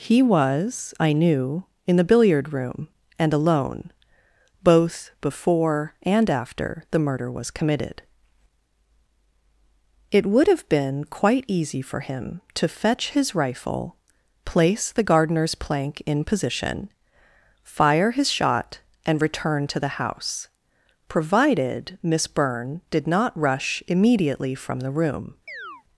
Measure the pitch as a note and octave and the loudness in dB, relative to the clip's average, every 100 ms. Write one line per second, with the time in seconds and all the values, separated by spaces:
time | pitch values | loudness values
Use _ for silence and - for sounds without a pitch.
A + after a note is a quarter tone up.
0 | - A#3 B3+ F3+ C3+ C#3 G#3+ - - - | 4 4 6 4 2 0 -4 -8 -14 -2
1 | D#3+ D3+ E3+ C#3 B2+ D#3+ - _ - F3+ | 0 4 4 2 0 -6 -10 _ 0 2
2 | F3 A#3 A3 D3 C#3 C#3 B2 - D#3 _ | 6 6 6 4 0 -6 -6 -8 -14 _
3 | _ - D#3+ D3+ D#3+ D#3 C3 A1+ - _ | _ -2 2 4 4 2 0 -6 -14 _
4 | _ _ _ _ _ _ F3+ E3 E3+ - | _ _ _ _ _ _ 6 6 4 -4
5 | - _ C#3+ - - E3+ D#3+ D3+ D3+ _ | -18 _ -6 -2 0 2 2 -2 -4 _
6 | F3+ G#3 G#3+ C3+ A#2+ - - - - E3 | 0 2 2 0 -4 -6 -6 -8 -2 0
7 | D3 B2+ B2 B2 - - D3+ C#3+ - - | 0 -2 -6 -8 -10 -4 -2 -2 -4 -12
8 | _ _ _ _ _ _ _ _ _ _ | _ _ _ _ _ _ _ _ _ _
9 | _ _ _ _ _ _ _ _ _ _ | _ _ _ _ _ _ _ _ _ _
10 | _ G3+ G3 A3 F4+ F4 - D3+ C3+ C#3 | _ 2 4 4 4 2 2 0 0 -4
11 | - - G#3 C4 - F#3 D3+ C3+ C3 - | -8 0 2 2 0 -4 -2 -6 -8 -10
12 | C3+ C3 - F3 _ - D#3+ - G#3+ B3 | -8 -8 -8 -12 _ -4 -4 0 -2 0
13 | - C#4+ C4+ F3+ C3+ B2 - - - _ | -2 -2 0 -2 -2 -4 -6 -6 -8 _
14 | _ _ _ _ - F3+ E3 G#3+ - - | _ _ _ _ -2 4 4 2 -2 -2
15 | G#3 D#3+ D#3+ D#3+ D#3+ - - C#3+ C#3 - | 4 4 4 0 0 -4 -6 -4 -4 -8
16 | - D3 D3+ G3+ B2+ - - - G3 _ | -4 -2 -2 -2 -2 -4 -6 -6 -10 _
17 | _ _ _ _ _ _ - - D3+ D3+ | _ _ _ _ _ _ -18 2 4 4
18 | G#3 B3 C#4 - C3+ A#2+ - - _ _ | 2 0 -2 0 0 0 -4 -18 _ _
19 | - D#3 D3+ - E3 D3 C#3+ D#3 C#3+ - | -2 0 0 -2 -2 -2 -2 -4 -6 -4
20 | A#2+ - - - - _ _ _ _ _ | -8 -6 -10 -10 -14 _ _ _ _ _
21 | _ F3 D#3 G3+ D4 F#3+ B2+ A#2 - F#3 | _ -4 0 2 2 2 -2 -6 -10 -8
22 | E3+ D#3+ - - C#3 A#2 B2 D#3 _ D#3+ | -2 -2 -2 -2 -2 -2 -8 -10 _ -4
23 | D3 F3 A#3+ E3+ D3 C3+ - - - F3+ | 0 0 -2 -2 -2 -2 -4 -8 -2 2
24 | A3 A#3+ D3+ C3 C3 C3 - B2+ C3 C#3+ | 4 4 0 -2 -6 -6 -8 -8 -6 -2
25 | D#3+ E2+ - - - - - E4 D4+ | -2 -4 -10 -18 -18 -16 -16 -18 _